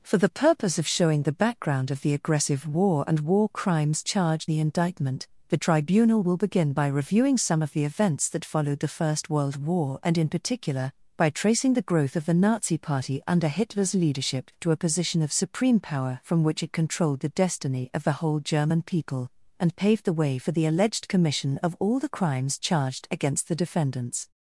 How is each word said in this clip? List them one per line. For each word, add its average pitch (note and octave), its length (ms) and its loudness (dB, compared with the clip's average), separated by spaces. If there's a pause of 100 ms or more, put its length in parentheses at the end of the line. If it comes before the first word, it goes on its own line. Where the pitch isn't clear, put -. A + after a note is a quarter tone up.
For - 140 0
the F#3+ 120 4
purpose C#4+ 480 2
of D#3 100 -2
showing D#3 360 2
the D3+ 80 2
background C#3+ 580 0
of C#3 120 -4
the D3 120 2
aggressive D3 540 0
war D#3+ 400 2
and D#3 140 2
war G3 280 2
crimes D#3 540 0
charged D#3+ 480 0
the D#3 120 0
Indictment, D#3 680 -2 (220)
the E3 80 0
Tribunal G3 680 4
will F3+ 140 0
begin E3+ 360 0
by C#3+ 140 0
reviewing G3 500 2
some D#3+ 240 0
of D3+ 120 -4
the D3 120 0
events D3 440 0
that D#3+ 160 -6
followed D3 340 -2
the D3+ 80 -2
first D3+ 420 -4
World C#3+ 260 0
War, C#3+ 460 -2
and E3+ 160 2
in D#3+ 120 2
particular, C#3+ 640 -4 (220)
by D#3+ 140 2
tracing A3+ 440 2
the A#3+ 100 0
growth D3+ 320 0
of D#3 100 -2
the E3+ 80 2
Nazi F#3+ 460 2
Party C#3 480 -4
under E3 220 2
Hitler's G3 440 -2
leadership C#3 560 -2 (120)
to E3 100 0
a D#3 60 2
position E3 440 0
of D3 120 -2
supreme - 460 2
power C3 440 -4
from E3 200 2
which D#3 200 0
it E3 100 -8
controlled D#3 460 0
the D#3 100 -4
destiny C#3 640 -2
of D#3 100 -6
the D#3 100 2
whole D#3 260 -2
German D#3 420 0
People, C3+ 480 -4 (300)
and D#3+ 160 0
paved G#3 300 2
the F#3 80 0
way D3 260 0
for E3+ 120 -4
the D#3+ 140 0
alleged E3+ 420 0
commission D3 520 0
of F3 160 -2
all A3+ 240 0
the C#4+ 100 -4
crimes C3+ 480 -2
charged C#3 540 -2
against D#3 360 -2
the F3 80 -2
defendants. C3 720 -2 (200)